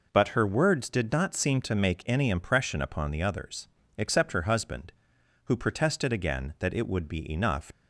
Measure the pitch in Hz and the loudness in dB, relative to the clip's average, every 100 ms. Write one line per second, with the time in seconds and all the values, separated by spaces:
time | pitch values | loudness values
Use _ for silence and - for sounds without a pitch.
0 | _ 101 101 123 104 101 190 160 - 123 | _ 4 4 4 2 4 4 2 0 -2
1 | 113 147 190 - 147 131 - 107 98 90 | 0 0 0 0 0 0 0 2 2 2
2 | - 127 135 90 - 127 - 76 69 - | 0 0 2 0 2 0 0 -4 -4 -2
3 | 73 76 95 - - - - _ _ - | -4 -2 -2 -4 -10 -14 -16 _ _ -8
4 | 107 - 165 - 87 113 - 64 80 _ | 0 0 2 -2 0 -2 -2 -10 -12 _
5 | _ _ _ _ - 127 - - 156 - | _ _ _ _ -2 0 0 0 -2 0
6 | 139 113 85 65 67 - 90 87 117 92 | -2 0 -2 -4 -6 -4 -4 -2 -2 -4
7 | 78 80 73 78 107 71 - - | -4 -8 -4 -2 0 -2 -6 -20